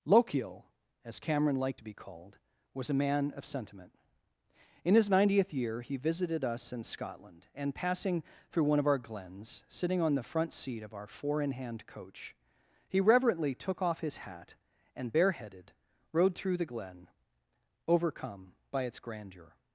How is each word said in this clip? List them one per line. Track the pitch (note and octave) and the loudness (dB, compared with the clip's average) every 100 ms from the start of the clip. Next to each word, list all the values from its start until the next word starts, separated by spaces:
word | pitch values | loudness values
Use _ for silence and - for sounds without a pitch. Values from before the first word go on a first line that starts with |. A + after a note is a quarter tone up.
| C#3+ | 8
Lochiel, | G#3+ A#3 C3+ G2+ F2+ _ _ _ _ | 6 6 -2 -4 -12 _ _ _ _
as | A#2 - | -12 -8
Cameron | - D3 D3+ C3+ | -2 2 2 2
liked | C3 - | -2 -4
to | |
be | A2 | -12
called, | G#2 - E2+ F#2 - _ _ _ | -14 -16 -16 -18 -20 _ _ _
was | C3+ B2 | -8 0
a | C#3 | 2
man | C#3+ C#3+ C#3+ | 2 2 0
of | C#3+ | -4
sentiment. | - C3+ G#2 G2 F2+ _ _ _ _ _ _ _ _ _ | -8 -8 -8 -14 -20 _ _ _ _ _ _ _ _ _
In | E3+ | 4
his | G#3+ G#3 | 6 6
ninetieth | F#3+ G3+ G3 F3+ | 4 6 4 2
year | C#3+ A#2 A#2 | -2 -2 -4
he | B2 C3+ | -4 -2
visited | D3+ E3 F3 D#3+ | -2 0 -2 0
us | B2+ A#2+ - | -2 -2 -6
in | A#2+ | -8
Scotland | A2 - G2 F#2 G2+ E2 _ | -8 -6 -8 -8 -16 -20 _
and, | C3+ C#3+ | -4 -4
passing | - F3+ F3+ G3 F3 - - _ | -2 -2 0 0 -2 -4 -20 _
through | E3+ | 2
one | D3+ D3 | 4 4
of | C#3+ | 4
our | C#3 | 2
glens, | A#2+ G#2+ F#2 F#2+ G#2+ - _ | 0 -10 -10 -12 -12 -14 _
sitting | - F3 F3+ | -4 0 2
on | D#3+ | 2
the | C#3+ | 2
front | - E3 E3 | 0 -2 -2
seat | - - A#2 | -4 -6 -6
of | G#2+ | -8
our | G#2+ G#2 | -10 -12
four | - D3 D3+ | -6 -2 0
in | C#3+ | 0
hand | B2+ B2+ A2+ - | -2 -6 -8 -10
coach, | A2 F#2+ - - _ _ _ _ _ _ | -14 -14 -14 -18 _ _ _ _ _ _
he | F#3+ | 4
reverently | F#3+ B3 B3 E3 D3 B2+ | 6 6 6 2 0 0
took | - F3+ | -4 0
off | F3+ E3 | 0 0
his | D#3+ - | -4 -6
hat | G#2 F2 - - _ _ _ - | -12 -14 -16 -20 _ _ _ -8
and | B2 | 0
bareheaded | D3+ F#3+ - A2 F#2 F#2 _ _ _ _ | 4 4 0 -10 -14 -20 _ _ _ _
rode | D#3+ F#3 F3 | 4 4 2
through | F#3+ F3+ | -2 -2
the | D#3+ | -2
glen, | A#2+ F#2+ F2+ F2 _ _ _ _ _ _ _ - | -4 -8 -12 -20 _ _ _ _ _ _ _ 2
overcome | E3+ E3 - B2+ G2 F#2+ _ _ | 2 2 -4 -10 -10 -16 _ _
by | C3+ | -2
its | B2+ - | -2 -6
grandeur. | - G#2+ G2+ F2+ D#2+ _ _ | -10 -10 -10 -14 -20 _ _